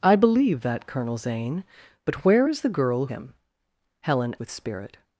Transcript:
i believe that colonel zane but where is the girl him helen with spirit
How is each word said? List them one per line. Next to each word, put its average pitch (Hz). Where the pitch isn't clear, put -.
i 190
believe 226
that 120
colonel 117
zane 120
but -
where 233
is 311
the 277
girl 131
him 127
helen 123
with 117
spirit 101